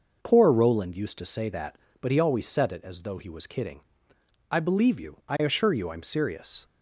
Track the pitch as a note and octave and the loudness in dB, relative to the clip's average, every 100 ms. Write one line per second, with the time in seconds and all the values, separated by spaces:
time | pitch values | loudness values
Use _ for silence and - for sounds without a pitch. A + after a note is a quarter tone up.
0 | _ _ - A#3 G3+ A#2 A#2 A2 F2+ F2 | _ _ 4 8 8 6 4 4 -2 -8
1 | G#2 - - - A2 F2+ D2+ _ _ _ | -8 -6 -4 -4 -4 -6 -10 _ _ _
2 | C3 C#3 E3 B2 - - A#2 F2+ F#2 F2 | 0 2 2 0 -2 0 -2 -4 -10 -10
3 | F2 F#2+ F2+ D#2+ - - G2+ C#2 _ _ | -10 -10 -12 -12 -10 -8 -8 -10 _ _
4 | _ _ _ _ _ E3 E3 F#3+ B3 C3+ | _ _ _ _ _ -4 0 2 2 0
5 | D#2+ - - C#3+ D3 - A3 C#3 F2 D#2+ | -10 -16 -8 -2 -2 2 0 0 -4 -6
6 | - D3+ C3+ D#2+ - - - _ | -6 -2 -4 -4 -10 -10 -12 _